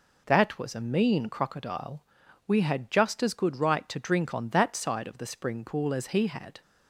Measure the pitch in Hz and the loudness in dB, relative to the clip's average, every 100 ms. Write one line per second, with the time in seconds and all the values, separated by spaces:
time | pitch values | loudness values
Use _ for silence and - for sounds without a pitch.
0 | _ _ - 151 208 - 131 117 117 147 | _ _ 4 4 4 -2 -8 -6 -2 2
1 | 240 180 220 - 131 147 123 92 - 147 | 4 2 0 -2 -4 -4 -6 -6 -8 -12
2 | _ _ - _ - 214 160 139 120 196 | _ _ -20 _ 0 2 2 0 2 2
3 | 220 - 233 - 180 131 156 156 - 139 | 2 0 -2 0 -2 0 0 0 -2 -10
4 | - 175 160 123 117 165 233 - - 113 | 0 0 0 -4 2 2 2 0 -4 -4
5 | 117 - 120 - 131 113 113 151 147 135 | -6 -10 -12 -6 -4 -4 -4 -2 0 -2
6 | - 196 220 - - - _ _ | 0 0 0 -4 -12 -18 _ _